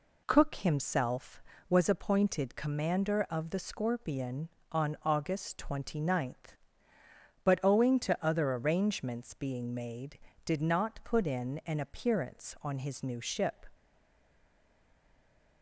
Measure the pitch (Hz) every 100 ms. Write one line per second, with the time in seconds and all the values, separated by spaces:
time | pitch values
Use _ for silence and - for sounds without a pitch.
0 | _ _ - 285 302 - 180 143 - 147
1 | 120 127 - - - - - 180 180 190
2 | - 196 208 - 131 - 151 147 160 185
3 | 196 208 - 160 160 190 - - 220 240
4 | - 135 123 131 165 _ _ 160 151 151
5 | 156 151 147 190 - - - 139 139 151
6 | 156 185 131 - - - _ _ _ -
7 | - - - _ - 185 196 208 247 262
8 | - 175 160 160 143 123 135 175 208 -
9 | 127 120 - - 139 123 120 120 120 117
10 | 139 - - _ - 156 160 170 220 -
11 | - 233 170 123 123 143 - 151 139 -
12 | 240 214 123 - - - 147 135 139 131
13 | 131 120 - - 185 - - - _ _
14 | _ _ _ _ _ _ _ _ _ _
15 | _ _ _ _ _ _